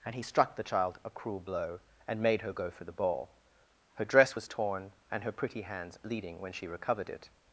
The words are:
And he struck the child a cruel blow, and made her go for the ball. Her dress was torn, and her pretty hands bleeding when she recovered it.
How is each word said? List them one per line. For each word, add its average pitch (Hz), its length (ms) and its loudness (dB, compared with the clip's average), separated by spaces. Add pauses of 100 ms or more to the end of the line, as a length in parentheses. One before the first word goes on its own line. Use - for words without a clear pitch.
And 117 100 -6
he 127 80 -4
struck - 340 4
the 107 80 -4
child 92 400 0
a - 80 -10
cruel 101 280 -6
blow, 87 420 -4 (260)
and 110 140 -4
made 110 220 4
her 107 100 -4
go 90 180 -4
for - 140 -14
the 85 80 -10
ball. 87 380 -2 (640)
Her 107 100 -2
dress 131 320 8
was - 140 -6
torn, 98 440 -4 (200)
and 104 120 -4
her 110 80 -2
pretty 113 300 -4
hands 92 360 -8
bleeding 95 420 -8
when 92 120 -8
she - 140 -10
recovered 90 420 -2
it. - 220 -12 (240)